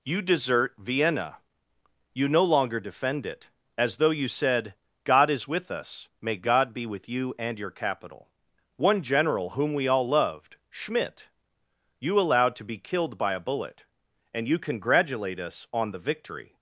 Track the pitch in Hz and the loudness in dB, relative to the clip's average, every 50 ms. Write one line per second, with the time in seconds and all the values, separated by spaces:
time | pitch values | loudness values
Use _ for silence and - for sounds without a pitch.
0 | _ 127 165 202 185 180 180 147 123 127 123 120 127 - _ - 98 117 127 135 | _ -2 -4 -2 2 2 2 2 4 2 2 2 2 0 _ -10 -6 -4 0 2
1 | 147 165 160 110 85 78 - - _ _ _ _ _ _ _ _ _ _ _ _ | 2 2 2 0 -4 -6 -10 -18 _ _ _ _ _ _ _ _ _ _ _ _
2 | _ _ _ 127 139 143 147 165 190 180 156 143 131 120 113 113 95 101 - - | _ _ _ -2 0 4 4 4 4 6 4 2 2 0 -2 -6 -6 -8 -8 -4
3 | 135 131 143 147 107 90 76 _ - _ _ _ _ _ _ - 120 120 107 - | -4 -4 -2 -4 -6 -8 -10 _ -18 _ _ _ _ _ _ -2 -2 -2 2 2
4 | 151 160 160 151 139 117 - - 143 131 127 120 110 104 - _ _ _ _ _ | 2 2 2 0 -2 -4 -2 0 0 2 2 0 -2 -6 -18 _ _ _ _ _
5 | _ - 127 131 143 147 147 120 - 139 156 180 - - 95 80 - - - - | _ 6 6 6 6 6 2 -4 -2 -4 -4 -6 -4 -6 -8 -8 -8 -10 -14 -14
6 | - _ _ _ - 113 110 92 92 117 120 131 135 123 110 123 117 113 104 95 | -16 _ _ _ -4 -4 -4 -2 2 4 4 4 4 2 -4 -8 -6 -6 -8 -8
7 | - - 120 127 131 127 123 - 113 120 117 104 104 95 - - 117 101 92 - | -8 -6 -6 -4 -4 -4 -6 -6 -6 -6 -6 -6 -8 -10 -8 -4 -4 -4 -4 -6
8 | - 85 - - - _ _ _ _ _ _ _ _ _ _ - - 196 214 202 | -10 -18 -18 -18 -20 _ _ _ _ _ _ _ _ _ _ 0 2 2 2 2
9 | 143 117 135 139 160 160 127 101 90 90 - 131 147 151 147 143 135 127 131 131 | 0 0 2 2 2 2 0 0 -2 -4 -2 -2 -2 0 0 -2 2 2 2 2
10 | 127 120 143 151 127 90 78 76 _ _ - _ _ _ - - - - 220 240 | 2 2 2 2 2 0 -4 -8 _ _ -20 _ _ _ -14 -12 -10 -4 -2 -2
11 | - - _ - - _ _ _ _ _ _ _ _ _ _ _ _ _ _ _ | -2 -2 _ -16 -20 _ _ _ _ _ _ _ _ _ _ _ _ _ _ _
12 | 123 160 202 208 190 160 131 123 123 127 123 - 110 101 117 - - - 185 180 | -6 0 2 2 4 4 4 4 4 4 0 -4 -10 -10 -10 -10 -6 -4 -2 -2
13 | 170 143 110 92 110 101 95 92 85 127 139 131 95 65 - _ _ _ _ _ | -2 -2 -2 -2 -2 0 0 -2 -2 -4 -4 -4 -4 -8 -10 _ _ _ _ _
14 | _ _ _ _ _ _ - 117 113 123 156 165 - 151 131 107 87 117 135 165 | _ _ _ _ _ _ -6 -6 0 0 -2 -2 0 -4 -6 -4 0 4 4 4
15 | 185 147 131 110 104 95 92 87 87 85 - - - _ - 117 113 107 95 90 | 4 2 -4 -6 -4 -6 -6 -6 -8 -8 -10 -14 -14 _ -4 -4 -2 -2 -6 -6
16 | 90 135 156 151 - - 101 69 53 52 _ _ | -4 -4 -4 -4 -6 -12 -12 -12 -12 _ _ _